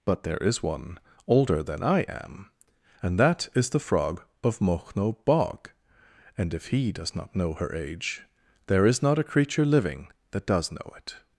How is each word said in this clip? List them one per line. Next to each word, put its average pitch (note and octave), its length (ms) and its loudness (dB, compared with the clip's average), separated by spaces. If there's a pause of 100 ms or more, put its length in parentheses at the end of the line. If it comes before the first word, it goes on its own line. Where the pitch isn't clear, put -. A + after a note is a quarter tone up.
But F#2 180 0
there D#2+ 140 -4
is - 260 0
one D#2 360 -6 (280)
older A#2 360 4
than D2+ 200 -6
I E3+ 180 2
am, - 500 -12 (520)
and F2+ 160 0
that D#3 360 2
is B2+ 160 2
the D3+ 80 0
Frog D#2+ 440 -2 (200)
of A#2 160 0
Mochno G2 680 -2
Bog, - 460 0 (680)
and E2+ 180 -2
if - 140 -10
he B2+ 240 0
does - 240 -10
not E2 200 -10
know F2 200 -2
her - 220 -6
age, D#2+ 500 -8 (420)
there G2 200 6
is B2 160 4
not D3 160 2
a D3+ 40 0
creature D3 420 2
living F2+ 460 0 (220)
that F#2+ 140 -6
does F2+ 240 0
know - 260 -12
it." - 200 -16 (220)